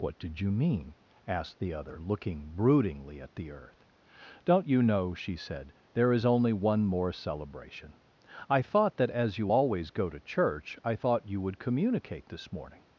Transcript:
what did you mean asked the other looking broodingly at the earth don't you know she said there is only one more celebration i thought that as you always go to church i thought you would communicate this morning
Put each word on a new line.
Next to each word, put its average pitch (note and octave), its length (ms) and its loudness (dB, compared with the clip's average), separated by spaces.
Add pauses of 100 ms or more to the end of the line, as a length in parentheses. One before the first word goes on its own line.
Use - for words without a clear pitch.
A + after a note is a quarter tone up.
what D2 160 -6
did D#2+ 240 -8
you G2 80 -2
mean G2+ 460 -2 (320)
asked F2 320 -6
the F2+ 160 -4
other C#2+ 260 -10
looking E2 540 -4
broodingly F2 680 2
at - 140 -18
the D#2 160 -10
earth - 340 -20 (600)
don't F3+ 200 4
you C3 160 4
know G2+ 320 4
she F2+ 220 -6
said C#2+ 380 -12 (200)
there B2 180 4
is A#2+ 140 2
only A#2+ 300 4
one G#2+ 320 2
more F2+ 260 0
celebration D2 880 -10 (500)
i C#3 140 4
thought G#3 340 2
that B2 140 2
as A#2 280 0
you G#2 140 2
always G#2+ 400 2
go F#2 220 -2
to D2 80 -12
church F#2 640 -2
i A#2 120 0
thought A#2 360 0
you G2 100 -2
would F#2+ 200 -4
communicate F3 680 -2
this - 240 -14
morning - 320 -12 (160)